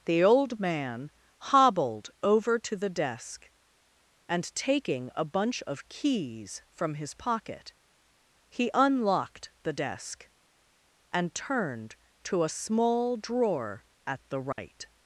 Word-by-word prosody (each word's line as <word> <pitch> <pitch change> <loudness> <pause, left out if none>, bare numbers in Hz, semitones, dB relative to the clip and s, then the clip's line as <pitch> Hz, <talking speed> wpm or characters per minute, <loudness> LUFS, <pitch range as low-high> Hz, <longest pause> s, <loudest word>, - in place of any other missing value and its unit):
The 170 0 +4
old 245 +3 +6
man 145 -7 -3 0.3
hobbled 200 - +5
over 220 +3 +5
to 220 -1 -5
the 205 0 -3
desk, 130 -9 -5 0.8
and 175 0 -2
taking 245 - 0
a 155 - 0
bunch 195 - -1
of 140 -1 -8
keys 135 - -3
from 165 -4 -4
his 150 -1 -8
pocket, 230 -2 -5 0.8
he 245 -3 -1
unlocked 255 -7 +3
the - - -3
desk - - -7 0.8
and 175 -2 -1
turned 135 - -3 0.3
to 180 -4 +1
a 160 - 0
small 235 +5 +1
drawer 215 - -1 0.2
at 135 -1 -4
the 135 -1 -4
right. 130 -8 -9
185 Hz, 120 wpm, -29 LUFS, -, 0.8 s, old